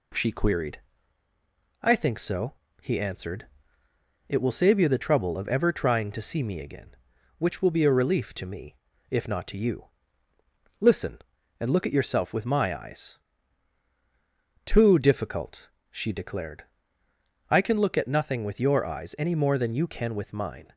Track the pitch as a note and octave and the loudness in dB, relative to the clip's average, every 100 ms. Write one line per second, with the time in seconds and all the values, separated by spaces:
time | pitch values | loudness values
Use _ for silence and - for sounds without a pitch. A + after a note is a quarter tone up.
0 | _ - A#2 - G#2+ F2 D2+ - _ _ | _ -4 -4 2 2 2 -2 -10 _ _
1 | _ _ _ _ _ _ _ _ A3+ A#3+ | _ _ _ _ _ _ _ _ 0 2
2 | C#3 G#2+ - F#2 A#2+ - _ _ - G2+ | 0 -4 -4 -4 -4 -8 _ _ -4 -2
3 | G2+ F#2 E2+ G2 - _ _ _ _ _ | -2 -6 -8 -8 -12 _ _ _ _ _
4 | _ _ _ C#3 B2 - F#3 G#3 D#3+ B2+ | _ _ _ -2 0 2 2 4 4 2
5 | - D3 F2+ E2+ G2+ C3+ E3+ - C3+ A2+ | 2 0 0 -4 -2 0 0 0 0 0
6 | G#2 G2+ - E3 A2+ F2 C#2+ - - - | -2 -6 -4 -4 -4 -6 -10 -14 -18 -20
7 | _ _ _ _ E3+ - F#3 E3 D3+ B2+ | _ _ _ _ -4 2 0 4 4 4
8 | C3 F3 G#2+ - F#2 F#2+ C#2 _ _ _ | 2 0 -2 -10 -10 -10 -14 _ _ _
9 | _ B2 - F#2 - G2 A#2 - - _ | _ -4 -2 -4 -4 -4 -4 -4 -12 _
10 | _ _ _ _ _ _ _ _ A3+ - | _ _ _ _ _ _ _ _ 6 6
11 | D2+ - - _ _ _ A#2+ E3+ - C#3 | 0 -8 -20 _ _ _ 0 0 2 0
12 | - A#2 F2+ A2+ G#2+ C#3+ G2+ C#2+ G#1+ - | 2 -2 -2 -6 -2 0 0 -4 -10 -12
13 | - - _ _ _ _ _ _ _ _ | -14 -16 _ _ _ _ _ _ _ _
14 | _ _ _ _ _ _ - G#3 A3 E3+ | _ _ _ _ _ _ 4 6 8 6
15 | C3+ C3 G#2+ - C2+ - - _ _ - | 4 2 -4 -6 -8 -14 -20 _ _ -6
16 | A2 F#2+ F2+ G2 D#2+ D2+ - _ _ _ | -6 -6 -6 -8 -8 -12 -20 _ _ _
17 | _ _ _ _ _ E3 G3 G#3+ G3+ - | _ _ _ _ _ 2 2 0 2 0
18 | B2+ D3 - B2 G#2 - C3 C#3 - D2 | 0 -2 -2 -4 -4 -2 2 2 0 -6
19 | E2+ - D#3 E3 C#3+ C#3 A#2 A#2 E3+ - | -10 -4 -2 0 2 2 0 -2 -4 -4
20 | A#2 G#2 - G#2 F#2+ C2 - | -4 -4 -6 -6 -8 -8 -20